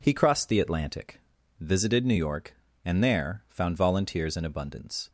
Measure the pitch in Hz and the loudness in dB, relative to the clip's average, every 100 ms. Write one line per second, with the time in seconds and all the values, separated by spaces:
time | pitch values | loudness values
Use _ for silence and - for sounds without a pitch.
0 | - 139 156 147 - 107 - 80 73 - | 0 4 2 2 2 2 2 -2 -4 -8
1 | - - _ _ _ _ 80 95 107 120 | -12 -20 _ _ _ _ 0 0 2 2
2 | 127 104 76 73 - _ _ _ 87 90 | 2 2 0 -4 -10 _ _ _ -2 2
3 | 127 101 71 101 _ - 87 87 92 92 | 2 2 -2 -8 _ -4 -4 2 2 2
4 | 98 87 80 85 82 76 71 - 50 - | -2 -2 -4 -4 -6 -6 -8 -12 -12 -12
5 | - | -10